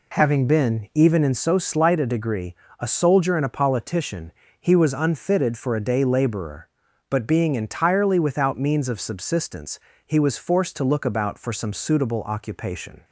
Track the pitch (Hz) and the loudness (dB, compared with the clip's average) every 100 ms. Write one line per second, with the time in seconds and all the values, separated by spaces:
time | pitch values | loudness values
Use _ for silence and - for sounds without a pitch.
0 | _ - 147 143 123 156 127 113 104 151 | _ 0 2 4 2 2 2 0 -2 4
1 | 160 160 143 127 - 185 - 156 160 175 | 6 6 2 0 0 0 0 0 2 2
2 | 127 117 113 104 90 - _ - 113 - | 0 -2 -2 -4 -6 -12 _ -10 -6 0
3 | 175 190 170 175 135 - 139 127 - 175 | 4 4 4 0 -2 0 0 0 -2 -4
4 | - 90 82 _ _ _ - 180 156 127 | -4 -8 -10 _ _ _ 2 4 4 2
5 | 160 160 - 196 123 117 127 110 107 127 | -2 -2 -2 0 0 -2 -4 -2 0 0
6 | 135 127 135 104 80 76 - _ _ _ | 2 2 0 -2 -8 -12 -20 _ _ _
7 | _ 135 110 160 165 131 151 - 175 190 | _ -4 0 0 2 0 -4 -2 0 2
8 | 202 185 151 143 139 113 139 151 127 110 | 2 2 0 0 -2 0 0 0 -2 -4
9 | - 98 - 170 - 85 76 - _ _ | -6 -8 -4 -4 -4 -12 -12 -16 _ _
10 | _ 156 147 - - 175 175 - 131 143 | _ 0 0 -2 0 0 0 -2 0 0
11 | 123 107 104 - - 110 110 101 - 151 | 0 -2 -4 -4 -8 -6 -6 -6 -2 0
12 | 123 113 101 107 - 101 104 90 - - | 0 -4 -6 -8 -8 -8 -8 -8 -12 -18
13 | _ | _